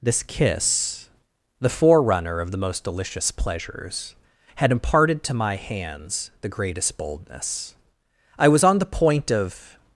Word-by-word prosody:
This 120 -1 +2
kiss, - - +1 0.5
the 125 - +1
forerunner 120 - +4
of 85 +1 -5
the 95 - -6
most 95 -1 -4
delicious 95 -1 -3
pleasures, - - -8 0.4
had 135 - +2
imparted 155 +5 +3
to 140 - -3
my 105 -4 -2
hands 80 -8 -7
the - - -6
greatest 95 -3 -2
boldness; 75 0 -7 0.6
I 145 - +7
was 150 +3 +7
on 190 +2 +7
the 190 - -1
point 150 -3 +1
of... 95 -4 -4
110 Hz, 140 wpm, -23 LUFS, 90-150 Hz, 0.6 s, I